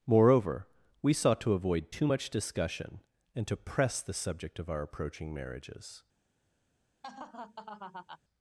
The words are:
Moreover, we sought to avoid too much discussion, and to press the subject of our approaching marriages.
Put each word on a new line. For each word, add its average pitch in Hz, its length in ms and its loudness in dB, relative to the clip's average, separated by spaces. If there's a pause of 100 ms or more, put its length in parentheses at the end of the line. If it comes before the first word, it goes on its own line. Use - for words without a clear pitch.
Moreover, 110 600 6 (360)
we 143 100 4
sought - 280 4
to 110 120 2
avoid 87 400 0
too - 160 0
much 135 260 0
discussion, - 720 -4 (340)
and 113 120 -4
to 101 100 -2
press - 440 -2
the - 140 -8
subject 82 440 -6
of 85 100 -8
our 76 140 -4
approaching 78 500 -8
marriages. - 680 -12 (2500)